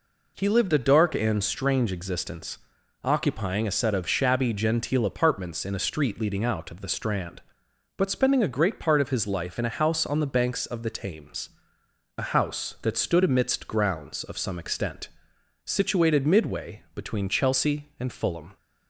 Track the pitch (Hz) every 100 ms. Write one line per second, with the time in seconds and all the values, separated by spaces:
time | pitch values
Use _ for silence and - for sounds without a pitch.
0 | _ _ _ - 196 226 196 151 127 147
1 | 165 - 110 107 - - 139 135 117 90
2 | 90 87 - 82 - - _ _ _ _
3 | - 147 151 - 101 98 110 - 113 101
4 | 90 - 131 127 127 104 110 117 - 127
5 | 104 - 160 - 87 78 98 98 - -
6 | 135 - 107 98 117 90 - 92 95 -
7 | 110 101 87 87 - _ _ _ _ -
8 | 196 - 269 269 180 120 175 - - 151
9 | 135 123 101 95 87 - 117 - 156 165
10 | - 151 147 127 123 123 - 117 113 -
11 | 101 78 71 - - _ _ _ _ _
12 | _ - 107 147 85 - - - 113 -
13 | - 170 180 127 120 - - 107 104 80
14 | 73 - - - - 87 - - 98 -
15 | - - _ _ _ _ - - 196 185
16 | 165 151 135 196 165 87 78 101 - -
17 | - 107 98 - 131 131 151 147 147 _
18 | 127 - 101 82 76 - _ _